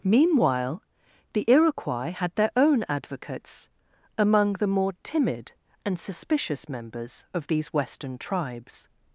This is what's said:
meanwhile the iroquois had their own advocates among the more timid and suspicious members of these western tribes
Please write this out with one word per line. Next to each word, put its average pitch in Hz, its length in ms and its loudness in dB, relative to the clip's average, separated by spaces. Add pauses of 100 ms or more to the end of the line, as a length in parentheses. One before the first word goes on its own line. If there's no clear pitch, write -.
meanwhile 185 760 4 (520)
the - 120 0
iroquois 165 680 2
had 180 260 -4
their 220 200 2
own 269 320 4
advocates - 840 -6 (480)
among 208 360 4
the 196 140 -2
more 190 340 0
timid 156 500 -2 (320)
and 190 140 -2
suspicious - 720 -4
members 120 640 -8
of 156 140 -4
these 156 260 -2
western 131 460 -4
tribes 131 680 -6 (260)